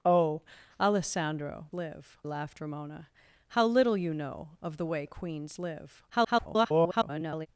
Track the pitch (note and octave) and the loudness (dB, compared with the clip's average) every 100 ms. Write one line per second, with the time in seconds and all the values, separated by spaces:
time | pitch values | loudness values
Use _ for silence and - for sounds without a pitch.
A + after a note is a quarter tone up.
0 | F3+ F3 D#3+ D#3 - - - - G3 G#3 | 6 6 4 -2 -10 -20 -20 0 2 2
1 | E3 F#3 D3+ D#3 D3 - D3+ F3+ E3 - | 0 -2 -2 -4 -8 -10 -10 -8 -8 -10
2 | - - D3 D3 D3 - D3+ D3 D3 D#3 | -18 -14 -10 -8 -8 -8 -10 -10 -12 -14
3 | D#3 _ _ _ _ A#3 A3+ A#3+ A#3+ G3+ | -20 _ _ _ _ 2 4 6 4 2
4 | F3 D#3 C#3 - D#3 E3+ F3 D#3 E3 D#3 | 0 -2 -4 -8 -12 -10 -10 -4 -4 -2
5 | D3 - F3 D#3 D3 - F3 D#3 - - | -6 -10 -8 -8 -10 -8 -8 -8 -14 -20
6 | _ - A#3 A#3 - A3 A3+ E3 E3 A3+ | _ 0 2 2 0 0 4 4 4 2
7 | F#3+ D3 D#3+ D#3 D#3+ | -2 -4 -4 -6 -8